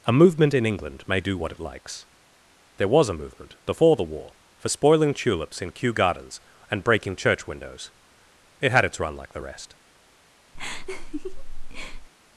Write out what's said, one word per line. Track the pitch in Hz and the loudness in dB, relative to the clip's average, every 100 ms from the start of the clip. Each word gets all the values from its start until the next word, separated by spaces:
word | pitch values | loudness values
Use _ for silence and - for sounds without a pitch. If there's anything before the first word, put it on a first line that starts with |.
A | - | 2
Movement | 123 185 156 147 | 6 6 8 2
in | 135 | 4
England | 113 95 80 69 | 0 -2 -6 -10
may | - 95 | -2 -2
do | 87 92 | 0 -4
what | 80 | -6
it | 78 | -8
likes: | 78 65 - - - _ _ _ _ _ _ - | -12 -12 -14 -16 -18 _ _ _ _ _ _ -4
there | 101 | 4
was | 143 127 | 4 4
a | 82 | -2
Movement, | 69 - 73 - | -8 -14 -20 -10
before | - 90 165 139 | -6 4 4 4
the | |
War, | 85 76 65 _ _ _ | 0 -6 -12 _ _ _
for | 117 | -6
spoiling | - 143 160 151 | 2 4 6 4
tulips | 135 123 90 76 - | 0 -2 -2 -4 -8
in | 90 | -10
Kew | - 123 | -4 -2
Gardens | 107 92 76 65 - _ _ - | 2 0 0 -10 -18 _ _ -6
and | 202 | -2
breaking | 143 107 101 90 | 2 2 0 -2
church | 127 95 - | 0 0 -4
windows; | 71 67 64 - _ _ _ _ _ _ _ | -12 -12 -14 -18 _ _ _ _ _ _ _
it | 139 | 2
had | 123 | 4
its | 95 - | 2 -2
run | 80 69 | -6 -6
like | 69 | -12
the | - | -12
rest. | 67 - - - _ _ _ _ _ _ _ - - - - 381 - 294 370 - - - - - - - - _ _ | -12 -14 -18 -20 _ _ _ _ _ _ _ -12 -10 -8 -8 -8 -8 -8 -6 -6 -4 -4 -4 -6 -10 -12 -14 _ _